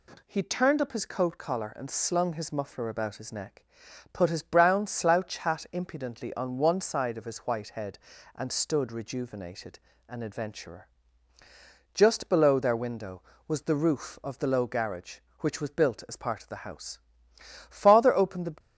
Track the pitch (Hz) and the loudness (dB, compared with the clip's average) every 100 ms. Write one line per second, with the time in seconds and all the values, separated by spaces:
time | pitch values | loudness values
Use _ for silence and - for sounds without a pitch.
0 | - - _ 196 185 - 254 294 285 214 | -20 -20 _ -4 -4 2 2 4 0 -4
1 | - - 175 - - 120 107 - 139 - | -8 0 0 0 -6 -4 -4 -8 -8 -6
2 | - 175 180 160 156 147 139 - 113 107 | 0 0 0 -2 -4 -4 -4 -6 -4 -2
3 | 107 - 113 107 95 _ _ _ - - | -4 -6 -10 -10 -10 _ _ _ -20 -20
4 | - - 165 165 - 170 175 196 208 - | -20 0 0 0 2 6 6 4 -2 0
5 | 170 175 190 - 170 160 - 180 180 147 | 2 2 0 -6 -4 -4 -6 -8 -8 -8
6 | 127 117 120 - 127 127 156 185 - 151 | -8 -8 -8 -6 -6 2 2 2 -4 -4
7 | 127 113 110 110 - 113 104 - 101 - | -2 -4 -10 -8 -4 -4 -6 -8 -10 -10
8 | - - - - 127 - - 151 120 113 | -20 -20 -20 -10 -6 -4 -2 0 0 -6
9 | 107 127 123 104 87 98 - - _ _ | -6 -6 -6 -8 -10 -12 -16 -20 _ _
10 | - 120 113 113 107 101 - 90 - _ | -14 -10 -8 -6 -8 -8 -16 -18 -20 _
11 | _ _ _ _ - - - _ _ - | _ _ _ _ -20 -20 -20 _ _ 4
12 | 208 - - 170 151 135 123 117 120 117 | 4 4 0 4 6 4 2 0 -4 -8
13 | 101 92 _ _ - 151 - 147 165 135 | -10 -12 _ _ -6 -4 0 2 2 0
14 | - - 139 127 139 131 120 120 110 90 | -6 -10 -10 -4 0 0 0 -2 -4 -6
15 | - - _ _ 156 - 143 - 147 107 | -12 -20 _ _ -4 -4 -8 2 2 2
16 | - - 127 107 - 101 104 78 - - | -14 -8 -6 -6 -8 -12 -12 -12 -14 -16
17 | _ _ _ _ - - - - 202 214 | _ _ _ _ -20 -20 -20 4 8 10
18 | 247 - 185 180 170 156 _ | 8 4 2 0 -8 -10 _